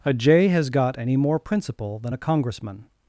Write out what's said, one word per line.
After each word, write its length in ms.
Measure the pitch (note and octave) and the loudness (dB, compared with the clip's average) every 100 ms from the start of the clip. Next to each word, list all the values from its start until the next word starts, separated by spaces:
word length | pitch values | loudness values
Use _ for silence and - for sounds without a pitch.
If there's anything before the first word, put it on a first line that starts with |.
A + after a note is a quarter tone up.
A 100 | C#3+ | 0
jay 340 | B2+ B2+ E3 F#3+ | 2 6 6 6
has 240 | F3 C#3 | 2 0
got 260 | C#3 B2+ B2+ | 0 0 -2
any 180 | A#2 | -2
more 220 | C3 C#3+ D#3+ | 0 2 -2
principle 600 | - G#3+ - - G#2 G#2+ | -2 -4 -4 -8 -10 -8
than 140 | B2+ | -8
a 60 | C3 | -6
Congressman. 680 | - D#3 A#2+ - G#2+ G2 A2 _ | -2 0 -2 -6 -12 -14 -20 _